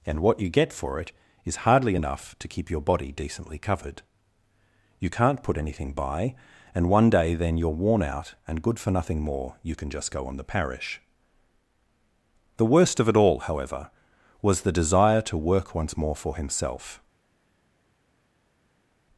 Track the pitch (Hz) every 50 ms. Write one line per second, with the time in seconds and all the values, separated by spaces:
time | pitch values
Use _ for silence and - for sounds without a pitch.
0 | _ - 76 78 85 107 - - 101 90 - 139 160 - - - - 67 67 73
1 | 87 - _ _ _ _ _ _ _ 85 80 - - 117 123 135 131 113 92 85
2 | 78 67 71 - - - - _ - 85 - 92 85 - 82 76 73 - 90 78
3 | 71 69 71 - 78 73 - - 80 - 78 73 - - 98 - - 73 - -
4 | _ _ _ _ _ _ _ _ _ _ _ _ _ _ _ _ _ _ _ _
5 | 98 87 - - 117 131 143 131 - - 78 73 76 76 71 - 80 69 69 71
6 | 69 67 71 80 104 131 127 - - - - - - - _ 92 85 87 98 104
7 | 117 117 101 87 82 82 85 82 85 82 82 82 82 80 78 80 92 107 113 107
8 | 85 69 67 71 78 - - _ _ - 80 82 80 113 117 - - 104 92 92
9 | 85 - 85 78 76 76 69 67 65 65 - _ - 82 76 - - 73 71 71
10 | - - - 76 65 65 65 67 71 - - 101 80 65 62 - - - - -
11 | _ _ _ _ _ _ _ _ _ _ _ _ _ _ _ _ _ _ _ _
12 | _ _ _ _ _ _ _ _ _ _ _ - 113 113 135 170 180 - - -
13 | 120 113 104 107 104 95 76 64 - - 80 71 67 65 71 67 71 - _ _
14 | _ _ _ _ _ _ _ _ - 104 95 - - 98 82 87 82 78 95 92
15 | 101 107 110 110 - - - 80 78 85 95 95 90 - - 85 80 78 - -
16 | 78 78 73 - - 78 71 - 73 67 - - - 65 62 - - - - -
17 | _ _ _ _ _ _ _ _ _ _ _ _ _ _ _ _ _ _ _ _
18 | _ _ _ _ _ _ _ _ _ _ _ _ _ _ _ _ _ _ _ _
19 | _ _ _